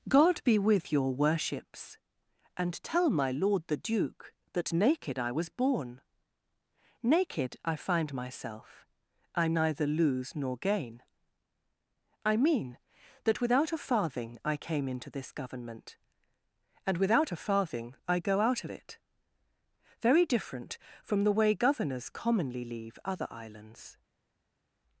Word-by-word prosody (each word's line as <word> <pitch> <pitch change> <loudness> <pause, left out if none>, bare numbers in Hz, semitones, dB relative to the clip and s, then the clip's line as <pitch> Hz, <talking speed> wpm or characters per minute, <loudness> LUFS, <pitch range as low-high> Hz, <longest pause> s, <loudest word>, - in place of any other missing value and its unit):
God 310 +5 +7
be 230 -4 +5
with 205 -4 +3
your 135 -3 +2
worships, 150 +4 -1 0.6
and 175 -1 -3
tell 340 -2 +2
my 135 - +1
lord 190 +5 +1
the 150 - 0
duke 225 +2 -3 0.2
that 175 -1 -2
'naked 175 - +2
I 120 -1 -1
was 160 +6 -2
born, 235 - -1 1.0
naked 245 - +1
I 165 -1 0
find 160 -3 -1
myself, 125 -3 -9 0.5
I 170 -1 +2
neither 160 -2 +1
lose 145 -4 +1
nor 135 -4 -3
gain;' 125 - -2 1.2
I 215 0 +3
mean 240 - +2 0.5
that 220 0 +2
without 255 +6 +3
a 325 - -1
farthing 135 - -2
I 150 0 0
came 145 -3 -3
into 125 -1 -6
this 135 -2 -8
government, 125 -4 -10 0.9
and 190 -2 +1
without 220 - +4
a - - -4
farthing 160 - -1
I 180 0 +2
go 195 +3 +1
out 235 +3 +2
of - - -7
it, - - -12 1.0
very 310 +9 +5
different 165 - -3 0.3
from 205 -2 0
the 205 0 +3
way 215 -1 +4
governors 155 - 0
commonly 150 - -1
leave 115 -1 -9
other 190 -1 -3
islands. 110 -1 -14
165 Hz, 130 wpm, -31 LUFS, 130-220 Hz, 1.2 s, God